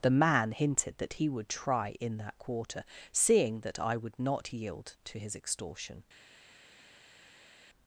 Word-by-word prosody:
The 130 - +5
man 135 -5 +6
hinted 140 +4 +1
that - - -6
he 155 -1 0
would 110 -6 -6
try 120 -7 -1
in 115 -2 -4
that 105 -1 -10
quarter, 115 -2 -7 0.3
seeing 125 - +6
that - - -7
I 115 +1 0
would 115 +1 -10
not 135 +1 -2
yield 110 -3 -9
to 110 - -10
his 105 -2 -7
extortion." - - -6
115 Hz, 145 wpm, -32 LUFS, 110-135 Hz, 0.3 s, man